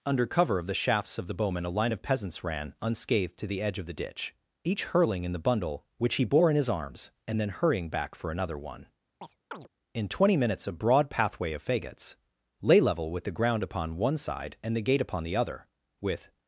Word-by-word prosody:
Under 135 -3 +2
cover 170 - +3
of 85 - -4
the 100 - -2
shafts 105 0 +1
of 90 - -6
the - - -4
bowmen 95 -5 -1
a 90 - -3
line 110 +6 +1
of 110 - -3
peasants 105 - -2
ran 75 -4 -4
unscathed 110 -5 0
to - - -6
the 100 -2 -3
edge 105 -2 -1
of 95 - -6
the 85 - -8
ditch, - - -6 0.3
each 190 +5 0
hurling 110 - +2
in 90 - -3
the 90 - -4
bundle 90 -6 0
which 120 +1 +2
he 130 - +3
bore 155 +9 +6
in 150 - +3
his 145 -4 +3
arms, 75 - -4 0.2
and 110 0 -1
then 105 -1 0
hurrying 115 - +1
back 80 - -4
for 80 - -6
another 85 -2 -3
one. 70 -3 -12 1.1
In 105 -4 -3
twenty 195 -1 +5
minutes 120 -8 +1
a - - -3
broad 130 - +4
pathway 105 - -1
of 75 - -8
fagots - - -3 0.4
lay - - +9
level 80 -1 +1
with 90 +1 -5
the - - -3
ground 115 -2 +1
upon 80 -3 -4
one 135 - +1
side - - -4
and 115 +1 -2
the 115 - -1
gate 135 +4 +3
upon 90 -9 -3
the 85 +1 -3
other. - - -2 0.3
With - - -3
105 Hz, 220 wpm, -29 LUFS, 85-125 Hz, 1.1 s, lay